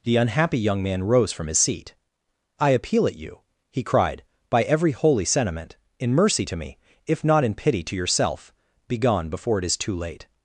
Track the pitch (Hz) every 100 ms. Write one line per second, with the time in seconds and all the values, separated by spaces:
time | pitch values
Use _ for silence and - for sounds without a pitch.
0 | - 117 120 123 165 135 104 101 95 92
1 | 95 123 101 - 78 80 - 87 - _
2 | _ _ _ _ _ _ 147 127 - 226
3 | 143 80 78 - _ _ _ - 113 120
4 | 87 69 _ _ _ 120 113 156 170 123
5 | 160 123 87 147 110 82 80 - _ _
6 | 120 135 208 - 95 85 71 - _ _
7 | - 160 156 156 123 101 156 107 80 95
8 | 87 - 104 69 - _ _ _ _ 120
9 | 120 98 80 87 - 104 90 - - 90
10 | 85 76 - _